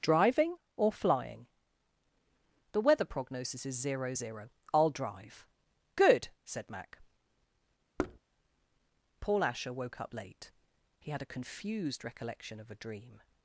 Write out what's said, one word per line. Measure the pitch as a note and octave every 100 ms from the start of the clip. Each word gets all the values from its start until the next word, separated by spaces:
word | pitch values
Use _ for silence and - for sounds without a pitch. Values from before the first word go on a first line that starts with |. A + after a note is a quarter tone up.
"Driving | - D#3+ G#3+ C4 E4 F4 _ -
or | G#3+
flying?" | - F#3+ C3 A#2+ A2 A#2+ _ _ _ _ _ _ _ _ _ _ _ _
"The | G#3
weather | A#3 D4+
prognosis | - C#3+ B2+ B2+ B2+ B2+ C#3
is |
zero | B2+ C#3 C3+ B2+
zero. | B2+ A2+ A2 A2 _ -
I'll | D3+ D#3+
drive." | C3+ A#2+ F#2+ G#2 - - _ _ _ _ -
"Good," | F#4+ C3+ - _
said | - A#2+ -
Mac. | G2 - - - _ _ _ _ _ _ _ _ - - - _ _ _ _ _ _ _ _ _ _
Paul | - G#3
Asher | D3 A#2+ B2
woke | B2+ A#2+ -
up | -
late. | A#2 G2 - - _ _ _ _ _
He | -
had | D3
a | C3+
confused | C3 B2 - G3+ A3 D#3 -
recollection | A#2 - A#2 - - G#2+
of | A2
a |
dream. | G#2 A2+ G#2 A#2+ G#2 _ _